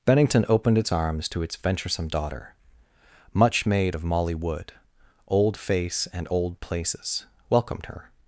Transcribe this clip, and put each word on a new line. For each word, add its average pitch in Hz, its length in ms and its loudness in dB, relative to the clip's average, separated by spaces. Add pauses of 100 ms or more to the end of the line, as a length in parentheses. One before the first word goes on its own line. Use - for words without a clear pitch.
Bennington 135 460 4
opened 113 300 4
its 110 120 -2
arms 80 380 -2
to 85 140 -4
its - 120 -8
venturesome 90 520 -4
daughter. 73 480 -6 (800)
Much 110 340 4
made 98 260 2
of 82 100 -8
Molly 85 300 0
Wood. 80 400 -6 (540)
Old 101 280 2
face - 560 -2
and 85 180 -6
old 90 320 -2
places - 640 -6 (240)
welcomed - 380 0
her. - 220 -16 (180)